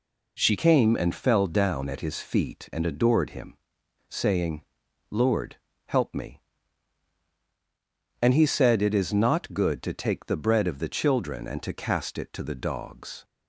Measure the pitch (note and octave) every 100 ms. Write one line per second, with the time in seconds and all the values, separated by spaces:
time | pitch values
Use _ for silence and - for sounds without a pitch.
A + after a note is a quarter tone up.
0 | _ _ _ - - G#2+ E3 D#3 A2 A#2
1 | F2 - C3 A2 F#2+ G2+ G2 C#2+ C#2 C2+
2 | D#2+ - - G#2 C#2+ - - D#2+ E2 D2+
3 | A2+ A2 D2 - - - _ _ _ _
4 | _ - A2 F#2 E2+ D#2 _ _ _ _
5 | _ G#2+ C3 F#2 A#1 - _ _ _ C3+
6 | A#2+ D2 A1+ C2+ _ _ _ _ _ _
7 | _ _ _ _ _ _ _ _ _ _
8 | _ _ B2 C3+ D#3 - B2+ A2+ G#2 G2+
9 | F2+ G#2 A#2 E3 - - F#2 C#2 - E2+
10 | A2+ F#2+ - E2+ G#2+ A2+ F2+ C#2 D#2+ -
11 | D3+ C3 D#2 B1 A1+ D2 - E2+ - F2
12 | - - - - C#2+ C2+ D#2+ B1+ A1 -
13 | - - _ _